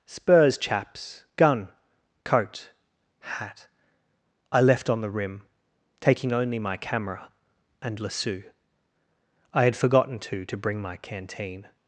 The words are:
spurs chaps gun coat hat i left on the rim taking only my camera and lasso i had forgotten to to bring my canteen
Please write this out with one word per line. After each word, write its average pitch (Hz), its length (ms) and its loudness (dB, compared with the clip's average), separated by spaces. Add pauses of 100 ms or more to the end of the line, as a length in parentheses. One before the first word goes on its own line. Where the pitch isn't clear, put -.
spurs 160 520 6
chaps - 640 -6 (140)
gun 131 320 4 (540)
coat - 480 -2 (500)
hat - 460 -14 (840)
i 127 100 4
left 127 280 4
on 113 120 0
the 107 100 -6
rim 101 320 -6 (580)
taking 127 320 2
only 120 260 -2
my 98 180 -4
camera 98 520 -6 (540)
and 110 160 -8
lasso 101 440 -6 (1080)
i 127 120 4
had 123 120 2
forgotten 131 420 2
to 95 260 -8
to 107 120 -8
bring 104 240 -4
my 90 160 -8
canteen 95 720 -12 (180)